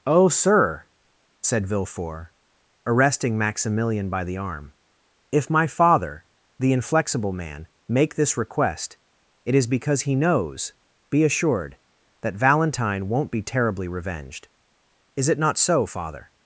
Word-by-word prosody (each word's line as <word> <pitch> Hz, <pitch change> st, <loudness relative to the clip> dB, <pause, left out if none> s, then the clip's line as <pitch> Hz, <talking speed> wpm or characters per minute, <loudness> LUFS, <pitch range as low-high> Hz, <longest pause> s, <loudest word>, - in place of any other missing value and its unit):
"Oh, 180 Hz, +6 st, +7 dB
sir," 195 Hz, +6 st, +3 dB, 0.6 s
said 105 Hz, -4 st, +1 dB
Villefort, 90 Hz, -5 st, -6 dB, 0.6 s
arresting 130 Hz, -1 st, +3 dB
Maximilian 105 Hz, -1 st, -1 dB
by 95 Hz, 0 st, -3 dB
the 90 Hz, +2 st, -7 dB
arm, 80 Hz, -7 st, -9 dB, 0.6 s
"if 145 Hz, -2 st, +1 dB
my 160 Hz, +1 st, +3 dB
father, 150 Hz, -, +2 dB, 0.3 s
the 130 Hz, +1 st, +2 dB
inflexible 130 Hz, -4 st, 0 dB
man, 80 Hz, -3 st, -11 dB, 0.2 s
make 145 Hz, +7 st, +1 dB
this 150 Hz, -2 st, +2 dB
request, -, -, -3 dB, 0.5 s
it 120 Hz, -, -2 dB
is 135 Hz, -3 st, +4 dB
because 135 Hz, +2 st, 0 dB
he 140 Hz, -1 st, -1 dB
knows, 135 Hz, -, 0 dB, 0.4 s
be 145 Hz, +2 st, +4 dB
assured, 135 Hz, -, 0 dB, 0.4 s
that -, -, -4 dB
Valentine 125 Hz, -, +1 dB
won't 130 Hz, +6 st, -1 dB
be 115 Hz, -3 st, -4 dB
terribly 110 Hz, -4 st, -2 dB
revenged. 85 Hz, -6 st, -9 dB, 0.7 s
Is 135 Hz, +3 st, +1 dB
it -, -, +2 dB
not 155 Hz, 0 st, +1 dB
so, 170 Hz, -2 st, +4 dB
father?" 80 Hz, -7 st, -10 dB
115 Hz, 130 wpm, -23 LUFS, 95-145 Hz, 0.7 s, Oh